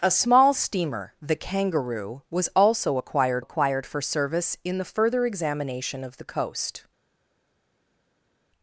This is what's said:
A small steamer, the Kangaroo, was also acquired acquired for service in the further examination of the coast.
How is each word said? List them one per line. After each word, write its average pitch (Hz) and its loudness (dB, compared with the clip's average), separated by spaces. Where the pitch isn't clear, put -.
A 180 4
small 262 6
steamer, 147 -4
the 151 0
Kangaroo, 139 -2
was 175 -2
also 196 4
acquired 127 0
acquired 135 -2
for - -6
service 147 -2
in 180 -4
the 185 -4
further 233 0
examination 147 -4
of 127 -10
the 123 -16
coast. - -6